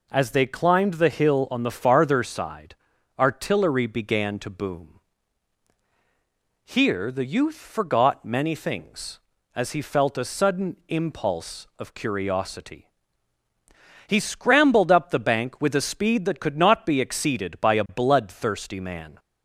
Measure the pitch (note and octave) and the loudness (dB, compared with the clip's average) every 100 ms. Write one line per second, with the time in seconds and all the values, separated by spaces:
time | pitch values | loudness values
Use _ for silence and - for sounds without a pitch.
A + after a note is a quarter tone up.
0 | _ C3 B2 C#3 C3 - E3+ F3+ G3+ D#3+ | _ -2 0 0 0 0 2 4 2 2
1 | E3 - D3+ C#3 C3+ A#2+ A#2+ - B2+ C3+ | 0 2 2 2 -2 -4 -6 0 4 4
2 | D#3 C3+ A2+ - E2 D2+ D#2 - _ _ | 4 0 -2 -8 -8 -10 -20 -20 _ _
3 | _ - C3 - - G3+ F#3 B2+ A#2 A#2+ | _ 0 0 0 -2 0 2 0 -2 -6
4 | G#2+ A2 G#2 G#2 A2 F#2 G2 F2 E2 E2+ | -2 -2 -2 -6 -10 -8 -8 -8 -16 _
5 | _ _ _ _ _ _ _ _ _ _ | _ _ _ _ _ _ _ _ _ _
6 | _ _ _ _ _ _ _ B3 C4+ F#2+ | _ _ _ _ _ _ _ 0 0 0
7 | G#2+ C3 C3 G3+ D#4 D4+ - - F3 A#2 | -4 -6 -4 -2 -2 -4 -10 -6 0 4
8 | C3 - G#2+ A#2+ D#3 D#3 E3+ G#2 - - | 4 2 -4 -2 -2 -4 -6 -8 -10 -16
9 | - - _ _ _ A#2 B2+ D#3 - D3 | -16 -16 _ _ _ -8 -6 -6 -4 0
10 | C#3 C3 B2 - G3 F#3 F#3+ - _ E3 | 0 -2 -8 0 0 0 -6 -8 _ -4
11 | E3 - G#2 E2 - - - _ G#2+ - | -4 -4 -4 -4 -10 -16 -20 _ -14 -8
12 | A#2 G2+ G2 F#2+ F#2+ - - D2 _ _ | -6 -4 -2 -4 -4 -12 -18 -20 _ _
13 | _ _ _ _ _ _ _ _ _ - | _ _ _ _ _ _ _ _ _ -20
14 | - G#3 - - B3+ C4+ D4 A3+ E3+ F3 | -2 -2 -2 -4 4 6 6 4 6 4
15 | - C3+ A2+ A2+ B2 - D3+ C#3 - - | 4 -2 0 0 -2 -2 0 0 -4 -2
16 | G#3+ A#3 F3+ - D#3+ C#3+ F3+ A3 - C#3 | 0 0 -2 -4 -4 2 4 4 2 -2
17 | B2 - D3 A#2+ F2+ D#2+ A2+ G#2+ G2+ - | -2 -2 -2 -2 -6 0 2 2 0 -2
18 | B2 C#3 G2+ - A2+ G2+ - F#2+ F#2 E2+ | 2 2 0 -4 -4 -4 -8 -10 -8 -10
19 | D#2 D2 _ _ | -14 -20 _ _